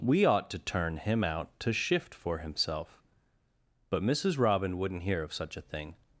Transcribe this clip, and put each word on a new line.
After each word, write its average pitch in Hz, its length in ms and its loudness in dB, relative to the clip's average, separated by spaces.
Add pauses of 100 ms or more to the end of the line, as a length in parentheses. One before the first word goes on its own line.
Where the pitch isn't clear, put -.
"We 151 240 4
ought 107 240 4
to 85 100 -8
turn 82 380 -2
him 107 260 0
out 80 360 -4
to 120 120 -2
shift - 440 -2
for 85 240 -4
himself." 78 640 -6 (880)
But 87 100 0
Missus 147 340 0
Robin 98 440 2
wouldn't 92 240 -2
hear 92 180 0
of 76 100 -6
such - 240 -8
a - 60 -10
thing. 76 340 -10 (240)